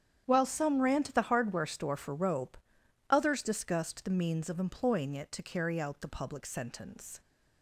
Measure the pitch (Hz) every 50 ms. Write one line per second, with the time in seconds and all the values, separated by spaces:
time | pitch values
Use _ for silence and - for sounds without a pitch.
0 | _ _ _ _ _ - 254 262 269 254 - - 311 302 285 269 262 254 269 302
1 | 285 - - 240 208 - 247 233 247 214 185 170 156 - - - 165 143 143 -
2 | - - 143 151 185 190 165 131 127 - - - _ _ _ _ _ _ _ _
3 | _ _ - 294 262 302 285 240 - 220 214 - - - 180 165 165 - - -
4 | - 190 190 180 175 170 165 160 160 - 170 170 185 180 - - - 247 233 170
5 | 139 139 143 139 151 _ - - - - - 185 165 170 170 165 151 143 - _
6 | - 147 - - 143 - 147 139 - - - - 123 120 - - - - - -
7 | - - - - _ _ _ _ _ _ _ _